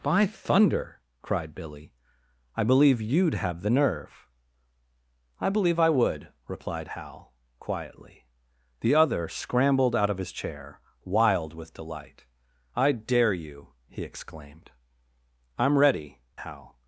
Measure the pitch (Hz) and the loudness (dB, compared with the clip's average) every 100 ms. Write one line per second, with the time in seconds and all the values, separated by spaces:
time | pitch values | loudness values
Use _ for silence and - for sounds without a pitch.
0 | 139 180 214 - - 151 190 90 65 - | 2 2 0 -2 0 4 4 2 -4 -14
1 | _ _ - 92 80 78 80 73 78 _ | _ _ -4 -4 -4 -10 -10 -12 -16 _
2 | _ _ _ _ _ - 110 131 143 120 | _ _ _ _ _ -2 2 6 6 4
3 | 110 151 180 101 92 85 98 127 139 78 | 0 2 2 0 -4 -2 0 2 2 0
4 | 71 - _ _ _ _ _ _ _ _ | -8 -20 _ _ _ _ _ _ _ _
5 | _ _ _ _ 190 208 180 170 165 143 | _ _ _ _ -2 0 0 2 2 4
6 | 110 76 - _ - 92 - 82 82 - | 2 0 -12 _ -12 -8 -6 -6 -8 -10
7 | 73 73 - _ _ _ - 92 80 - | -12 -16 -20 _ _ _ -6 -6 -6 -14
8 | - - _ _ _ _ _ _ 117 147 | -20 -20 _ _ _ _ _ _ 2 4
9 | 156 92 82 - - 123 139 135 127 117 | 4 2 -2 -6 -2 2 4 4 2 2
10 | 104 95 92 - 87 71 69 - _ _ | 0 0 -4 -6 -8 -8 -14 -18 _ _
11 | 92 101 113 92 80 80 80 - 80 76 | -2 2 2 2 -2 -10 -12 -12 -10 -10
12 | 71 _ _ _ _ _ _ - 139 120 | -12 _ _ _ _ _ _ -2 0 -2
13 | 110 123 113 92 78 71 69 _ _ - | 0 2 4 2 -6 -12 -18 _ _ -8
14 | 82 - - 78 71 76 - _ _ _ | -8 -8 -12 -12 -12 -18 -20 _ _ _
15 | _ _ _ _ _ - 131 143 143 92 | _ _ _ _ _ -2 2 4 4 2
16 | 73 - _ - 85 73 - _ | -8 -16 _ -14 -12 -12 -16 _